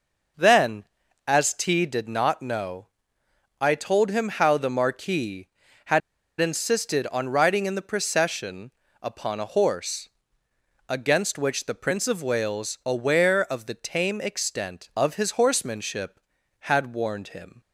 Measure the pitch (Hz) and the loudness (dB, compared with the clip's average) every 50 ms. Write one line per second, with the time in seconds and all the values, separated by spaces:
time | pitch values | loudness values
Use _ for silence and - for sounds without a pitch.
0 | _ _ _ _ _ _ _ 147 165 208 240 214 143 117 110 104 - _ _ _ | _ _ _ _ _ _ _ 4 6 8 8 8 6 2 -2 -8 -14 _ _ _
1 | _ _ _ _ _ - 139 147 147 - - - - 190 175 170 175 147 127 120 | _ _ _ _ _ 4 4 4 4 2 -4 -2 -2 0 2 2 2 0 -2 -4
2 | 110 113 113 113 120 143 156 - 135 123 117 107 98 92 90 92 104 _ _ _ | -4 -2 -2 0 0 0 0 -2 -4 -4 -4 -4 -4 -6 -8 -10 -14 _ _ _
3 | _ _ _ _ _ _ _ _ _ _ _ _ 135 147 156 147 - - 190 202 | _ _ _ _ _ _ _ _ _ _ _ _ 2 2 2 0 0 0 2 2
4 | 220 196 196 233 226 208 - - 175 151 151 147 135 131 127 127 127 127 135 - | 2 2 2 -2 -2 -2 2 4 4 4 6 4 2 0 0 2 0 0 0 -4
5 | - - 190 156 120 104 95 92 92 _ _ _ _ _ _ _ _ - 156 160 | -6 -2 -2 -2 -2 -4 -8 -12 -16 _ _ _ _ _ _ _ _ 0 0 0
6 | _ _ _ _ _ _ _ - 165 165 151 - - - 233 220 - - - 143 | _ _ _ _ _ _ _ -2 -2 0 0 -4 0 0 0 0 0 0 -2 -2
7 | 123 - - 127 131 131 127 143 156 175 190 208 196 190 190 190 185 - - 202 | -2 0 -4 -4 -4 0 2 4 4 4 4 0 -2 -2 -4 -6 -6 -6 -6 -4
8 | - - - 160 165 170 - - - 98 92 92 104 127 _ _ _ _ _ _ | -4 0 2 2 2 2 -2 -8 -8 -10 -10 -12 -16 -18 _ _ _ _ _ _
9 | - 117 - - - 113 107 104 107 - - 202 202 156 101 87 - - - - | -10 -10 -10 -6 -6 -4 -4 -4 -6 -2 2 2 2 2 0 -2 -6 -8 -10 -10
10 | - _ _ _ _ _ _ _ _ _ _ _ _ _ _ _ _ - 131 131 | -12 _ _ _ _ _ _ _ _ _ _ _ _ _ _ _ _ -6 -6 -2
11 | 117 139 147 170 202 - - 151 139 139 135 - - - 117 _ - - 180 202 | 2 2 2 2 2 -2 -4 -2 -2 -2 -2 -2 -6 -6 -8 _ -2 -2 -2 0
12 | - 254 233 180 147 127 120 117 110 107 104 104 110 - - _ _ 127 127 120 | -2 -2 -2 -2 0 0 0 0 0 -2 -4 -4 -6 -8 -10 _ _ -4 -4 -2
13 | 120 139 151 165 175 185 190 196 196 - 135 120 110 127 117 _ - - - 170 | 0 2 4 4 4 4 4 2 0 -2 -4 -6 -6 -10 -12 _ -12 -6 -2 -2
14 | 175 190 208 208 - 208 _ - - - _ 117 101 92 90 90 - _ _ 110 | -2 -2 -4 -4 -6 -8 _ -4 -6 -4 _ -4 -6 -6 -8 -14 -20 _ _ 0
15 | 131 151 - 196 214 190 - - 240 262 254 - - 127 110 107 101 - - 107 | 0 0 2 -2 -4 -2 2 2 2 2 2 0 -4 -4 -8 -6 -8 -8 -6 -6
16 | 95 - _ _ _ _ _ _ _ _ _ _ - - 147 139 131 123 117 117 | -8 -8 _ _ _ _ _ _ _ _ _ _ -2 2 2 2 2 -2 -6 -4
17 | 117 110 104 101 98 - - 92 87 - - 120 _ _ | -4 -4 -4 -8 -10 -14 -16 -18 -18 -18 -20 -20 _ _